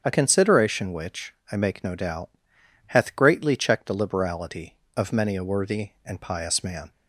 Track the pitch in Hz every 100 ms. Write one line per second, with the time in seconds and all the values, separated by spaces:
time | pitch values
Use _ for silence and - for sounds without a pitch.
0 | 139 - 139 - 190 160 107 - 95 85
1 | 82 - - _ _ 104 101 - 98 90
2 | 90 82 - _ _ _ _ _ _ 127
3 | - - 139 175 151 131 - 113 - 98
4 | 101 95 92 85 85 82 80 _ _ -
5 | 101 113 104 95 92 98 98 107 101 _
6 | - 98 - 87 82 - 98 82 78 _